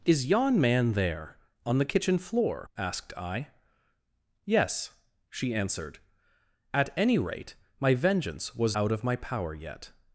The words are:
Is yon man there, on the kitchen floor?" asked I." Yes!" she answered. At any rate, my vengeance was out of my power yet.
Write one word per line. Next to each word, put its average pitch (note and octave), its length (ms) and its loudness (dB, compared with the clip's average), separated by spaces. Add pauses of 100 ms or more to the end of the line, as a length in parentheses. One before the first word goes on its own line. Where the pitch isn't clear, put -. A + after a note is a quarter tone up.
Is D3+ 200 4
yon A#3 340 4
man B2 340 4
there, E2 440 -2 (280)
on B2 120 0
the C#3 80 2
kitchen - 320 0
floor?" F3 500 -2 (100)
asked - 380 -6
I." F#2 340 -6 (960)
Yes!" G3 500 0 (340)
she B2+ 240 -4
answered. F#2+ 460 -4 (760)
At C#3 240 2
any A3+ 200 2
rate, - 380 -4 (240)
my C3+ 160 4
vengeance D3 600 0
was A2+ 220 0
out G#2 180 2
of G#2+ 120 -2
my B2 120 0
power G2 380 -6
yet. D2+ 380 -12 (240)